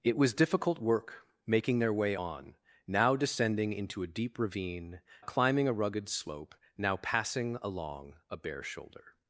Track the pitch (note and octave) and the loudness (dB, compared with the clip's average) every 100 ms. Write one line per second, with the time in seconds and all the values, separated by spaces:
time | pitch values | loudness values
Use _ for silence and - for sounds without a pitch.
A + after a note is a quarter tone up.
0 | A#2 A#2 C3+ - D#3+ F#3 F3 D#3+ A2+ A2+ | 2 4 4 4 4 4 0 0 2 2
1 | - - _ _ - A2 A#2+ A#2+ A#2 G#2 | 0 -18 _ _ 2 2 4 2 2 2
2 | G#2 G2 F2 D2 D#2 - _ _ - G2 | 2 0 -4 -6 -12 -20 _ _ -2 4
3 | A#2+ C3+ C#3 - A2+ G#2+ G#2+ G2+ G2+ G#2 | 4 4 0 2 2 2 0 -2 -6 -6
4 | F2+ G2 A#2 - A2 G2+ F#2 F2 E2+ F2 | -6 -4 -4 -2 -4 -2 -4 -6 -10 -14
5 | _ - - - B2+ C#3 C#3 G#2+ G#2 G#2 | _ -16 -4 2 4 4 2 2 0 -2
6 | G2+ - - D2 D2+ - _ - G2+ F#2+ | -4 -8 -8 -12 -12 -18 _ -4 -2 -2
7 | - A#2 G#2+ C3 A#2+ A#2+ G#2 F#2 D#2 C#2+ | 0 0 0 -2 -2 -4 -4 -4 -6 -8
8 | C#2+ D2 _ E2 - C#2 - C#2+ - - | -12 -20 _ -8 -6 -6 -8 -10 -14 -20
9 | - _ | -20 _